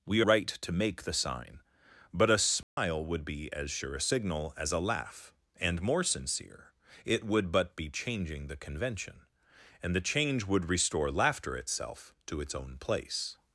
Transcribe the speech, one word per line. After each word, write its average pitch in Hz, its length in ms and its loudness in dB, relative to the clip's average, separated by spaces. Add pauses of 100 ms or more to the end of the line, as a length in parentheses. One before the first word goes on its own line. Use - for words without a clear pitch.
We 110 180 4
right 107 280 6
to - 240 -8
make 95 320 0
the - 100 -4
sign, - 480 -4 (500)
but 104 160 6
a 110 120 8
smile 82 640 0
would 80 200 -2
be 76 280 -6
as 73 180 -6
sure 69 240 -6
a 67 60 -6
signal 85 580 0
as 78 140 -2
a 85 80 2
laugh, 92 520 -4 (260)
and 87 220 0
more 135 220 6
sincere; - 720 -4 (320)
it 110 180 2
would 104 300 2
but 92 240 4
be 78 120 -6
changing 78 600 -4
the 71 80 -8
convention; - 720 -8 (560)
and 87 100 0
the 90 140 2
change 143 360 2
would 98 260 2
restore 78 420 2
laughter 98 440 0
itself - 600 -8 (100)
to 73 140 -6
its 73 160 -6
own 65 220 -8
place. - 600 -4 (160)